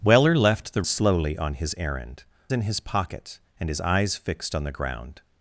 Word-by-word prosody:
Weller 125 +10 +8
left 110 -7 +3
the 105 - +1
slowly 85 -8 +2
on 75 -2 -4
his 80 0 -4
errand, 70 -8 -7 0.3
in 125 -3 +1
his 105 0 -2
pocket - - -5 0.2
and 80 - -4
his 75 - -3
eyes 95 +2 +2
fixed - - -5
on 75 - -3
the 70 - -5
ground. 65 -1 -7
85 Hz, 190 wpm, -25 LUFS, 75-105 Hz, 0.3 s, Weller